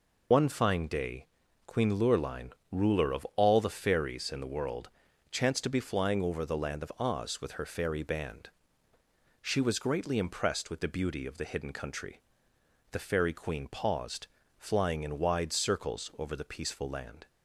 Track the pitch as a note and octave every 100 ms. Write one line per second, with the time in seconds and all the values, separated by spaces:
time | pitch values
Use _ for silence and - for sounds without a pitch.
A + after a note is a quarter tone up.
0 | _ _ _ B2+ D3 - A2 F2+ D#2+ D#2
1 | B1+ B1+ - _ _ _ - - A2 G2+
2 | A#2+ G#2+ C2+ B1 B1 - _ F#2 G#2 G2
3 | D2 C#2 - - G#2 A2 G#2 - G#2 F2
4 | C#2+ B1 - C#2 C2+ C#2+ C#2 B1 - _
5 | _ _ _ - B2+ C3+ C3 C3 - G2+
6 | F#2+ G2+ F2 E2 D#2+ D#2 D2 D2 D#2 -
7 | B2 D#2 A1+ - - - D2 - E2 D#2
8 | D2+ D#2 D2 - - _ _ _ _ _
9 | _ _ _ _ - C3+ B2 G#2+ B2+ E3
10 | F3+ B2 F2+ - F2 C#2+ - E2 E2+ F2+
11 | F#2 D2+ C2 C2+ D#2 - C#2 C#2 D2 -
12 | G1+ - _ _ _ _ _ _ _ G2+
13 | - G2 E2+ E2 - D#2 C2+ - A2+ D2+
14 | B1 - - _ _ _ - G#2 F#2 D#2
15 | D2+ D2 F2 E2+ E2+ - - G2 D2 A1+
16 | - - D2+ D2+ D2 - D#2 - C2+ C2+
17 | A#1+ D#2 - _